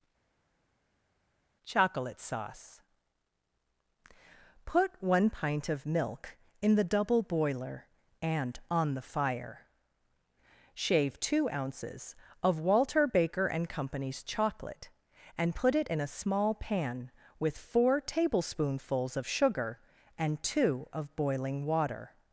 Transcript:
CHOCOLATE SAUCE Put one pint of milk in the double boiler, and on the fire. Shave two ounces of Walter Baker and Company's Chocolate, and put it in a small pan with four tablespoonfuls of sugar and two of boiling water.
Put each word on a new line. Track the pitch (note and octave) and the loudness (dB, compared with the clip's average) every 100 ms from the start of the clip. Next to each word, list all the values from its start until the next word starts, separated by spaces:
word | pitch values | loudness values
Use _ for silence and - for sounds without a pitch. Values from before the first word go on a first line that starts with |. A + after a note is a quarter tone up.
| _ _ _ _ _ _ _ _ _ _ _ _ _ _ _ _ - | _ _ _ _ _ _ _ _ _ _ _ _ _ _ _ _ -2
CHOCOLATE | A3+ F#3 - B2+ - | 2 2 0 -8 -10
SAUCE | - A#2+ G#2 - - - _ _ _ _ _ _ _ _ _ _ _ _ - - - - - - | -8 -6 -8 -12 -20 -20 _ _ _ _ _ _ _ _ _ _ _ _ -20 -20 -20 -20 -20 -18
Put | - E4+ F#4+ - | 2 2 2 -2
one | F#3 F#3 G#3+ | 2 4 4
pint | - D3+ D3 - | 2 -2 -2 -2
of | D3 | -4
milk | D3 E3 A#2+ - - - _ _ | 0 0 0 -6 -14 -20 _ _
in | G#3+ | 4
the | G#3+ | 4
double | F#3 G#3 G#3 A#3 | 4 0 2 0
boiler, | G#3 E3 D3+ C3 C3 C3+ - _ _ _ | 2 0 0 0 -6 -10 -14 _ _ _
and | D#3+ D#3+ B2 - - | -2 -2 -2 -6 -2
on | E3+ D3+ | 0 0
the | C3 | -2
fire. | - D#3 C#3 B2 A#2+ - _ _ _ _ _ _ _ _ _ _ _ | -4 -2 0 -2 -8 -14 _ _ _ _ _ _ _ _ _ _ _
Shave | - - F3 C#3+ - | -8 2 4 4 -2
two | - D4+ D4 | -2 0 0
ounces | C#3+ C3+ - - - - - - - | -2 -6 -6 -10 -10 -16 -20 -20 -2
of | F#3 D#3+ | 0 2
Walter | E3 G#3+ C#4 D#4 | 4 4 4 2
Baker | D4 F#3 E3 - F#3+ | 4 4 2 0 -2
and | D#3+ E3+ | -2 -4
Company's | - C#3 C#3 C3+ C3 | -4 -4 -4 -6 -8
Chocolate, | - - G#3+ - - - - _ _ _ - - | -8 -2 -2 -2 -12 -12 -18 _ _ _ -16 -2
and | E3+ | -2
put | - B3+ | 2 2
it | D4+ - | 2 0
in | D#3 | -2
a | C#3+ | -2
small | - G3+ G3 G#3 | -4 -2 0 0
pan | A3 - G3+ C3+ B2 B2 - - _ | -2 -4 -2 -2 -4 -10 -16 -20 _
with | D#3 - | -2 -2
four | - A#3 B3 C#4+ | 0 2 4 2
tablespoonfuls | - - E4 G3 - - D3 C3+ - C3 B2+ | 0 0 2 0 -2 -2 0 -2 -2 -2 0
of | C#3 B2+ | -4 -4
sugar | - C4+ F3 A2+ A#2 _ _ _ - | 2 2 2 -4 -6 _ _ _ -4
and | D#3+ D3+ | -2 -2
two | - D4+ A3 B2+ - | -2 2 2 2 -4
of | D#3 D3 | -8 -6
boiling | - C#3+ C3+ C3+ C#3 | -2 -2 0 -2 -4
water. | C#3+ D#3+ D3 A2+ A2+ _ _ | -2 0 -2 -4 -12 _ _